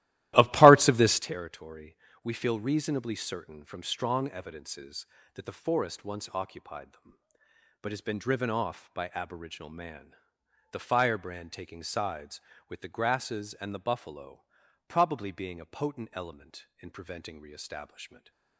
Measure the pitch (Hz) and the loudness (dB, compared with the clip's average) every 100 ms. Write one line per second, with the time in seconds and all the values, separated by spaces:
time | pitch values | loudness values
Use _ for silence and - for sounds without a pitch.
0 | _ _ _ - 117 - 151 139 - 117 | _ _ _ 6 6 12 12 12 10 6
1 | 113 - - 92 85 - 80 80 76 _ | 4 4 -2 -8 -10 -14 -16 -16 -16 _
2 | - - 117 113 123 113 117 151 147 139 | -20 -10 -8 -2 0 0 0 0 0 -4
3 | 120 107 - 90 80 76 73 92 - - | -2 -6 -6 -8 -10 -18 -14 -12 -8 -4
4 | 120 127 135 90 87 78 71 - 69 76 | 0 0 -2 -8 -12 -14 -12 -14 -12 -14
5 | - - _ - 101 - - 165 90 - | -16 -20 _ -14 -12 -6 -2 -2 -2 -8
6 | 101 104 - 95 95 85 - 76 69 - | -10 -10 -6 -6 -6 -12 -14 -14 -16 -20
7 | - _ _ _ _ _ _ _ 104 101 | -20 _ _ _ _ _ _ _ -10 -8
8 | - 104 113 127 120 110 95 - - - | -6 -6 -2 -2 0 -2 -4 -8 -12 -8
9 | 90 90 87 87 82 - 78 82 85 73 | -6 -6 -8 -12 -14 -14 -14 -12 -14 -14
10 | 67 _ _ _ _ _ _ 98 - 123 | -20 _ _ _ _ _ _ -14 0 2
11 | 123 110 90 87 82 - 90 85 82 - | 2 0 -6 -12 -14 -14 -14 -12 -6 -4
12 | 101 78 73 - _ - _ - 90 - | -4 -6 -14 -18 _ -20 _ -14 -12 -2
13 | 113 131 - 107 104 - 101 101 117 120 | 0 0 -4 -8 -10 -10 -10 -6 -4 -4
14 | - 73 67 67 _ _ _ _ _ 170 | -6 -16 -16 -20 _ _ _ _ _ 0
15 | 170 135 101 87 92 87 80 - 147 135 | 2 0 -6 -8 -10 -10 -14 -6 -6 -6
16 | 113 92 85 73 80 - - _ 87 - | -12 -10 -10 -14 -20 -20 -20 _ -18 -16
17 | 87 87 80 78 76 73 - 76 73 - | -14 -14 -14 -16 -18 -16 -12 -12 -14 -18
18 | - - _ _ _ | -20 -20 _ _ _